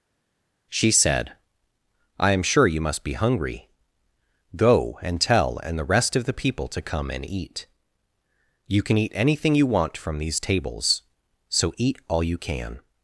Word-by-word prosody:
She 110 0 +2
said: 70 - +5 0.9
"I 95 - +4
am 95 -2 +2
sure 75 - +5
you 80 -1 -2
must 75 -2 -3
be - - -6
hungry. 110 - -2 0.9
Go - - +3
and 85 -1 -5
tell 60 -7 +3
and 80 0 -6
the 75 - -7
rest 120 +2 +3
of 125 -3 0
the 130 - -2
people 130 - -3
to - - -7
come 70 -2 -6
and 65 +1 -8
eat. 90 -3 -8 1.0
You 100 0 +1
can 110 - +1
eat 110 0 0
anything 150 +2 +2
you 145 -1 +5
want 85 -10 0
from 75 -2 -7
these 80 0 -2
tables, 95 -3 0 0.5
so 85 - +2
eat 125 +3 -1
all 80 0 0
you 85 +1 -2
can." - - -8
90 Hz, 165 wpm, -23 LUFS, 80-115 Hz, 1.0 s, said